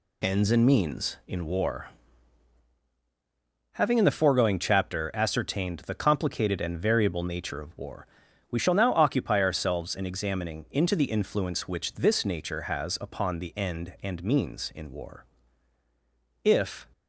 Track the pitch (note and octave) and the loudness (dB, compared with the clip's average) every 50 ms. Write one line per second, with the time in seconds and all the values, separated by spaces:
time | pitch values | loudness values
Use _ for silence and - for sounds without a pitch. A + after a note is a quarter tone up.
0 | _ _ _ _ - F#2+ F#2+ G2+ G#2 G2 A#2 A#2 A#2 C3 C#3+ A2+ F2+ D2+ B1 - | _ _ _ _ -2 0 2 2 4 4 4 6 6 6 6 4 4 0 -4 -6
1 | - - - - _ - - F2+ E2 D#2 F2+ F#2+ F2 C#2+ B1 B1+ - - - _ | -8 -8 -8 -10 _ -6 -6 -4 -4 -2 0 0 0 0 -2 -6 -12 -14 -20 _
2 | _ _ _ _ _ _ _ _ _ _ _ _ _ _ _ _ _ _ _ _ | _ _ _ _ _ _ _ _ _ _ _ _ _ _ _ _ _ _ _ _
3 | _ _ _ _ _ _ _ _ _ _ _ _ _ _ _ - G3+ G#3 A#3+ A#3+ | _ _ _ _ _ _ _ _ _ _ _ _ _ _ _ -2 0 2 4 4
4 | G#3 E3 - - D#3+ D3 C3+ B2 A#2 G#2+ G2 F2 - - G#2 G2 F#2 - - D#2+ | 4 4 4 4 4 4 6 6 4 4 4 0 2 4 4 4 4 0 -4 -4
5 | D#2+ D2+ - A2 A2 - - B2+ A2 - - G2+ F#2 F2+ F2 D#2+ - - G2 _ | -4 -4 -2 -2 -2 0 0 -2 -2 -2 -4 -4 -4 -4 -4 -6 -6 -8 -8 _
6 | - D3+ D3+ C#3+ - D3 - - A2+ G2+ G2 E2+ F2 E2+ F2 E2 F2+ G#2+ A2+ A#2 | 2 2 2 2 0 -4 0 0 0 0 0 0 -2 -4 -4 -2 0 2 2 4
7 | G#2+ G2 E2 F2 F2 F2 F2 F2 - - C#2+ D2+ D2+ D#2 - - D2+ C#2+ B1 - | 2 2 0 0 -4 -2 -4 -4 -6 -6 -8 -8 -10 -12 -12 -12 -10 -10 -10 -14
8 | - _ _ _ _ _ _ _ _ _ - A#2+ - F#3 F3 G3 A3+ B3+ - E3 | -18 _ _ _ _ _ _ _ _ _ -4 0 2 2 4 4 4 4 6 4
9 | D#3 C#3+ - B2+ - - A2 G2+ F#2+ F#2+ F2+ - - G2 F2+ F2 E2 E2 - F#2+ | 4 4 4 -2 0 2 2 4 4 2 0 0 0 0 0 0 -2 -6 -6 -6
10 | F#2+ F#2 F2+ - G#2 G2+ G2 F#2 F2 E2+ D#2 D#2+ D2+ _ - C3+ E3+ E3 G#3 E3+ | -4 -4 -4 -4 -4 -2 -2 -2 -4 -4 -6 -10 -12 _ 0 0 2 2 2 0
11 | C#3+ - A2 G#2+ G2 - - G#2 F#2+ F2+ F2 - - - F2+ E2 - - - G2 | 0 0 2 0 0 0 -2 -2 -2 0 -4 -6 -4 -4 -4 -4 -4 -6 -6 0
12 | G#2+ C#3+ D3 - - G#2 F2 D#2+ - - D#2 D#2 D#2 - E2+ C#2+ C#2+ F2 - - | 0 0 2 2 -2 -2 -4 -4 -6 -6 -8 -6 -4 -4 -4 -4 -4 -6 -6 -8
13 | - - - - G#2 F#2 F2 E2 F2+ E2 - G#2 G2+ F#2 E2+ E2 E2+ D#2+ - - | -8 -10 -6 -4 -2 -2 -2 -4 -6 -8 -6 -4 -4 -4 -4 -4 -6 -8 -10 -8
14 | - G2 F#2 E2 E2+ G2+ C#3 C#3+ F2+ C2+ A1+ - - - - D#2+ D#2 C#2+ C2 C#2+ | -6 -6 -6 -4 -2 0 0 0 0 -2 -6 -10 -10 -10 -10 -12 -12 -10 -10 -12
15 | B1 - G1+ G1+ - _ _ _ _ _ _ _ _ _ _ _ _ _ _ _ | -12 -14 -16 -20 -20 _ _ _ _ _ _ _ _ _ _ _ _ _ _ _
16 | _ _ _ _ _ _ _ _ _ G#3 G#3 A2+ G2 - - - - _ _ _ | _ _ _ _ _ _ _ _ _ 4 4 4 2 -2 -6 -14 -18 _ _ _
17 | _ | _